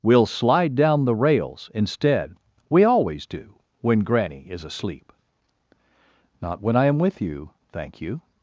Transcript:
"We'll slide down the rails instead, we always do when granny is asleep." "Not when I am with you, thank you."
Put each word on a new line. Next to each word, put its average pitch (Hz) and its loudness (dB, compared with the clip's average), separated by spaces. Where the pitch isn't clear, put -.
"We'll 117 6
slide 131 0
down 147 2
the 123 0
rails 110 -2
instead, 107 -2
we 180 4
always 107 0
do 107 -14
when 113 2
granny 90 -2
is 87 -12
asleep." 78 -10
"Not 87 -8
when 117 0
I 131 4
am 143 2
with 185 -2
you, 76 -8
thank 73 -12
you." 98 -8